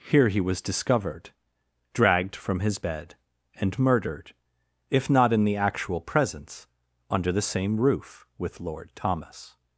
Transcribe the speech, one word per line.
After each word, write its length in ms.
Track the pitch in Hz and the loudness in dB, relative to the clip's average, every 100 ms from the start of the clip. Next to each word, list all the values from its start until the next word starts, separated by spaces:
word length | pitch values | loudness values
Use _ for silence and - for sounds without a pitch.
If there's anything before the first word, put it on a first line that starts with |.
| - | 4
Here 180 | 151 117 | 4 6
he 140 | 101 | 4
was 200 | 90 95 | 0 -2
discovered, 680 | - - - 120 92 80 - _ _ _ _ _ _ | -4 -4 0 0 0 -8 -16 _ _ _ _ _ _
dragged 420 | - 107 90 95 | 2 4 4 0
from 240 | - - 90 | -8 -4 -2
his 200 | 107 101 | -2 -2
bed, 380 | 87 78 76 - _ _ _ | -6 -8 -12 -20 _ _ _
and 220 | - 98 92 | -4 -4 0
murdered, 560 | 131 123 87 76 - _ _ _ _ _ _ | 2 2 0 -8 -14 _ _ _ _ _ _
if 200 | 131 - | -2 4
not 240 | 135 123 | 4 6
in 120 | 113 | 4
the 120 | 104 104 | 2 2
actual 440 | 101 - - 85 | -2 -2 -4 -6
presence, 680 | - 151 139 73 - - - _ _ _ _ | -2 0 0 -4 -16 -20 -20 _ _ _ _
under 200 | 98 90 | -2 0
the 100 | 92 | -2
same 380 | - 95 95 110 | -2 -4 -2 0
roof 460 | 131 127 - - _ - | 0 0 -6 -20 _ -8
with 240 | 87 - | -8 -6
Lord 300 | 85 76 67 | -10 -10 -14
Thomas. 600 | - 101 85 76 - - _ _ | -6 -4 -4 -6 -20 -20 _ _